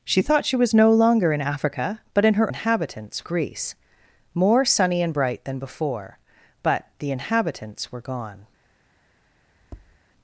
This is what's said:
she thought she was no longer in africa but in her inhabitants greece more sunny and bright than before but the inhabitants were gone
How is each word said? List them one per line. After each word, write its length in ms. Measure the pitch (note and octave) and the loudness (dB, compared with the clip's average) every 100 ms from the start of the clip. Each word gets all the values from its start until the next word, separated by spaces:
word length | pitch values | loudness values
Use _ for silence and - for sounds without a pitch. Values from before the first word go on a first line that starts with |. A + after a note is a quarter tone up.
she 180 | - - | 0 0
thought 240 | C4+ D4+ | 4 2
she 100 | - | 2
was 180 | B3 A#3+ | 0 4
no 180 | A3 A3 | 6 6
longer 400 | A3+ A3+ A#3 F3 | 6 4 4 2
in 100 | D3+ | 0
africa 580 | C#3 C#3+ D3 - C#3 A3 _ | -2 -2 -4 -4 -6 -8 _
but 120 | - | 2
in 100 | G#3+ | 2
her 160 | G3+ A3 | 2 0
inhabitants 800 | B2+ A3+ A3+ D#3 - G#2 - | -2 -2 -2 -2 -8 -12 -14
greece 520 | - E3+ C3+ - - - _ _ _ _ _ | -6 -4 -4 -8 -12 -14 _ _ _ _ _
more 300 | E3+ F#3 A#3+ | 0 2 4
sunny 360 | C4+ - F3+ F3 | 2 2 0 0
and 120 | E3+ | -2
bright 320 | D3 C3 A#2 | 0 -2 -2
than 160 | - C3+ | -8 -8
before 580 | B2+ - D3+ A#2 G2 - _ _ _ _ | -10 -4 -4 -4 -10 -18 _ _ _ _
but 260 | E3 C#3 - _ | -2 -2 -4 _
the 140 | C#3+ | -6
inhabitants 800 | B2+ - A3+ F#3 - G#2+ - - | -6 -2 -2 -2 -6 -14 -12 -12
were 80 | B2 | -10
gone 460 | B2 B2+ A2 G2 G#2 _ _ _ _ _ _ _ _ _ _ _ _ - _ _ _ _ | -8 -8 -8 -14 -20 _ _ _ _ _ _ _ _ _ _ _ _ -20 _ _ _ _